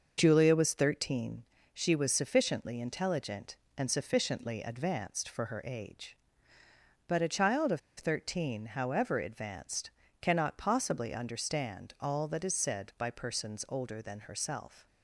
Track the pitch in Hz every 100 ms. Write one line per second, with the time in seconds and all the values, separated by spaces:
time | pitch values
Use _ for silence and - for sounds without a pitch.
0 | _ - 165 156 160 160 160 - 143 -
1 | - 131 113 113 - _ _ - - 156
2 | 135 - 139 254 - 139 - 120 120 -
3 | 190 160 - 101 - - _ - 131 147
4 | - 247 - 117 117 110 - 117 170 147
5 | 92 - - - 110 107 - 123 101 -
6 | - - _ _ _ - - - _ _
7 | - 170 165 - 196 269 311 165 _ -
8 | - 156 - 180 156 107 110 113 127 160
9 | 247 131 85 113 107 92 - - - _
10 | _ _ - 170 151 - 196 247 - 135
11 | 117 113 120 117 - 151 123 92 98 -
12 | 143 143 151 160 180 - - 101 98 _
13 | 120 - 123 - 107 107 - 135 123 110
14 | 107 104 - - - 127 - - _ _